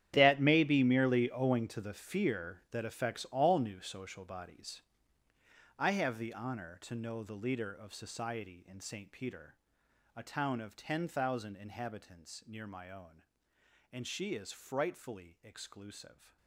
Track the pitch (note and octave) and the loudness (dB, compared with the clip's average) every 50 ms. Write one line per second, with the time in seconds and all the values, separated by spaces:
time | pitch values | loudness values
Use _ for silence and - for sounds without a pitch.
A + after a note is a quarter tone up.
0 | _ _ - C#3+ C#3 C#3 C#3+ C#3 C#3 D3 D#3 E3 D#3+ C#3+ D3 C#3 C3 B2 B2+ C3 | _ _ 8 10 10 10 10 8 6 8 8 8 8 6 6 6 8 6 6 6
1 | C3 B2+ B2 B2 A#2+ B2 - B2 C3 C3 B2+ A#2 A2+ G#2+ - A#2 F#2+ G#2 G2 - | 6 6 6 4 4 2 0 2 2 4 4 4 2 -2 -6 -8 -8 -8 -10 -10
2 | - - - F#3+ G#3 D#3 A2 F#2 E2+ E2+ F#2+ - _ _ - A#2+ A2 A2 - - | -12 -4 -2 2 2 2 0 0 -6 -10 -12 -14 _ _ -6 -6 -6 -6 -4 -2
3 | B2+ A#2 G#2 - - - - C3 C#3+ E3+ F#3 E3 B2 G#2+ F#2+ F#2 - - - G2 | -2 -2 -2 -6 -10 -6 2 4 6 6 6 4 2 -2 -4 -8 -10 -12 -10 -10
4 | F#2+ - - G2+ F#2+ F2+ F#2+ F#2 F2+ F2 E2 - - - - - _ _ _ _ | -12 -12 -12 -14 -12 -10 -10 -10 -10 -12 -16 -16 -14 -14 -14 -14 _ _ _ _
5 | _ _ _ _ _ _ _ _ _ _ - - - _ _ - C3+ - G3+ G3 | _ _ _ _ _ _ _ _ _ _ -20 -20 -20 _ _ -2 0 0 2 2
6 | E3 C3 A#2 A2 A#2 A2+ G#2+ G2+ A#2 C3 B2+ G#2+ F2 E2 F2 F#2 - - B2 A#2 | 0 -2 -2 -2 -6 -8 -6 -6 -6 -6 -6 -6 -8 -12 -14 -16 -10 -8 -6 -6
7 | A2+ A#2 A2+ A2+ G#2+ G2 A2 G2+ G#2 B2+ C3 A#2 A2 G2 G2+ - G2 G2 - - | -4 -4 -6 -6 -8 -8 -10 -4 -2 -2 -2 -2 -4 -6 -8 -12 -16 -16 -14 -14
8 | A2 G2 - - A#2 A#2 A#2 A2+ G#2 F#2 F2+ F2 _ - F#2+ G2 - - A2+ G#2 | -14 -12 -8 -6 -6 -4 -4 -6 -8 -10 -16 -20 _ -18 -16 -14 -12 -10 -10 -10
9 | G2 F2 - - B2+ B2 F#2+ E2 D#2 D2+ _ _ _ _ _ _ _ _ _ _ | -12 -14 -12 -8 -6 -6 -6 -8 -16 -20 _ _ _ _ _ _ _ _ _ _
10 | _ _ _ A#2+ A2+ - - D3+ C#3+ C#3 C3 A#2 A2+ G#2+ - - - - D#3 D#3+ | _ _ _ -16 -14 -8 -4 -2 -2 -2 -2 -4 -6 -10 -14 -16 -6 -4 -4 -2
11 | F3 D#3 - C#3+ C3 C3 C3 B2 G#2+ G#2+ G2+ F#2 G#2 G#2 G2 A#2+ A#2+ A#2 G#2+ G2+ | -2 -2 -2 -2 0 0 -2 -2 -6 -8 -12 -12 -12 -12 -10 -8 -8 -8 -8 -10
12 | - - F2+ E2+ D#2 - - - - - G#2+ A2 A2 G2+ F#2+ F2+ F2+ F2+ F#2+ G2 | -14 -16 -20 -20 -16 -16 -16 -16 -14 -14 -12 -10 -10 -10 -10 -12 -12 -12 -14 -14
13 | F2+ E2 D#2+ D#2+ _ _ _ _ _ _ _ _ _ _ _ _ _ _ - B2+ | -16 -18 -20 -20 _ _ _ _ _ _ _ _ _ _ _ _ _ _ -12 -10
14 | A#2 - - - F#3 G#3 E3+ G#2+ G2 - - - - - C3 C3+ D3+ F3+ F3 - | -8 -8 -6 -6 -4 -4 -4 -6 -6 -10 -14 -14 -12 -4 -2 0 0 0 -4 -8
15 | - C3+ A2+ F#2+ F2 E2 E2 _ _ - - - - - - G2+ G2+ G#2 G2+ - | -12 -12 -12 -12 -14 -18 -20 _ _ -20 -14 -14 -14 -14 -14 -14 -14 -14 -14 -16
16 | - - - _ - _ _ _ _ | -18 -20 -20 _ -20 _ _ _ _